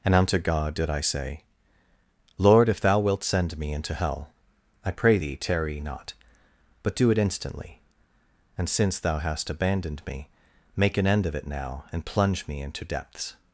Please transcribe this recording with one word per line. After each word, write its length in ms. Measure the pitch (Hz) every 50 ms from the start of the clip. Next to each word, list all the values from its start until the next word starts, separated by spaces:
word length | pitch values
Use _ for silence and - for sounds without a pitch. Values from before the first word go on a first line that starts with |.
| _
And 120 | 98 92
unto 240 | 92 92 - - 90
God 360 | 85 85 80 78 76 78 78
did 160 | - 80 78
I 120 | 76 73
say:" 420 | 71 - - 71 65 65 71 - _ _ _ _ _ _ _ _ _ _ _ _ _ _ _ _ _ _ _
Lord, 320 | - 95 101 107 113 117 117
if 100 | 98 -
Thou 200 | - 95 98 104
wilt 240 | 104 101 98 95 -
send 340 | - - 92 87 82 76
me 160 | 76 78 73 76
into 200 | 73 - -
hell, 380 | 80 78 90 76 69 69 69 - _ _ _ _ _ _ _ _ _ _ _
I 60 | 98
pray 260 | - - - 113 110
Thee 220 | 95 78 71 67
tarry 420 | - - - 90 82 80 78 76 73
not, 340 | 73 76 67 69 - - - _ _ _ _ _ _ _ _ _ _ _ _ _ -
but 120 | 107 -
do 160 | - 127 117
it 80 | 110 107
instantly, 640 | 104 95 - - - - - - 85 - - _ _ _ _ _ _ _ _ _ _ _ _ _ _ _ _
and 120 | - 87 -
since 300 | - - 110 98 92 -
Thou 200 | - 87 78 78
hast 300 | 80 82 76 - - -
abandoned 540 | 78 78 92 92 98 98 85 80 76 71 -
me, 240 | - 69 67 69 _ _ _ _ _ _ _ _ _ _
make 220 | - 101 101 -
an 100 | 104 95
end 180 | 98 101 104 92
of 100 | 85 73
it 120 | 71 -
now 380 | 73 73 69 69 64 67 71 - - -
and 120 | 87 -
plunge 420 | - - 104 101 98 92 - -
me 140 | - 73 71
into 220 | 69 71 - - -
depths." 500 | - 80 69 - _ _ - - - - _ _ _